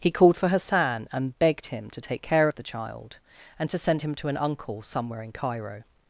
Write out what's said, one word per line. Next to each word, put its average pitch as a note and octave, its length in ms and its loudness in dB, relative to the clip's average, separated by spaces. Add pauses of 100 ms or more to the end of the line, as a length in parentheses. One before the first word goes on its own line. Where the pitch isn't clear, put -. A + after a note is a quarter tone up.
He F3+ 80 2
called F3 260 8
for - 120 -2
Hassan E3 640 2
and C3 260 -4
begged D#3+ 300 2
him A2 240 -10
to A2+ 100 -12
take A#2 240 -6
care D#3 260 4
of D3+ 100 0
the A#2+ 80 -16
child, A2+ 540 -12 (400)
and D#3+ 120 -2
to F#3 80 2
send D#3+ 240 4
him D3+ 140 -6
to - 120 -8
an C#3 80 -2
uncle C3 480 -4
somewhere A#2 400 -6
in A2 80 -12
Cairo. A2 520 -8 (260)